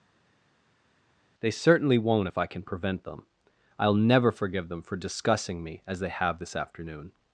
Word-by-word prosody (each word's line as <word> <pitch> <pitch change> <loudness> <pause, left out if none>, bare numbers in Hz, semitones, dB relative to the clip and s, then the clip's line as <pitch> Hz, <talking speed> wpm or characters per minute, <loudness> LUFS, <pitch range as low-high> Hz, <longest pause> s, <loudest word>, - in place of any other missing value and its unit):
They 115 - +1
certainly 145 +1 +5
won't 110 -3 +2
if 90 - -7
I 90 - +1
can 90 - -11
prevent 95 -1 -5
them. - - -13 0.5
I'll 105 0 +3
never 120 +3 +6
forgive 95 -4 -5
them 85 -1 -8
for - - -8
discussing 85 -2 -2
me 80 +1 -12
as 95 -1 -6
they 95 -1 -4
have 85 -1 -2
this 85 -1 -11
afternoon." 80 -3 -9
95 Hz, 165 wpm, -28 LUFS, 85-110 Hz, 0.5 s, never